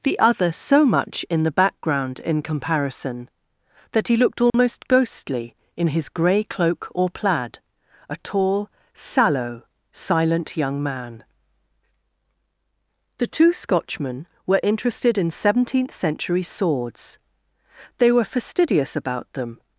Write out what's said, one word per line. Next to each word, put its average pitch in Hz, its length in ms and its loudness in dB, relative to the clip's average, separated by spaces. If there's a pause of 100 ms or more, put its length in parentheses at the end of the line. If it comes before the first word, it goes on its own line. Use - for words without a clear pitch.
The - 140 0
other 202 340 2
so 285 320 4
much 180 460 0
in 160 140 0
the 160 80 0
background 139 680 0
in 156 220 -2
comparison 139 880 -4 (640)
that - 160 0
he 233 100 4
looked - 240 2
almost 240 480 0
ghostly 143 680 0 (200)
in 175 120 0
his 151 200 -2
grey 185 340 0
cloak - 520 -2
or 180 160 0
plaid, 143 480 -2 (500)
a 151 100 -6
tall, 196 520 -2 (240)
sallow, 127 680 0 (280)
silent 165 640 0
young 143 260 -2
man. 123 420 -8 (1900)
The 247 100 0
two 339 240 4
Scotchmen 147 760 -4 (200)
were 190 180 2
interested 220 540 0
in 170 120 0
seventeenth 247 600 0
century 175 520 -2
swords. 135 760 -4 (800)
They 240 120 6
were 240 140 4
fastidious - 720 0
about 127 380 -6
them. 120 260 -6 (200)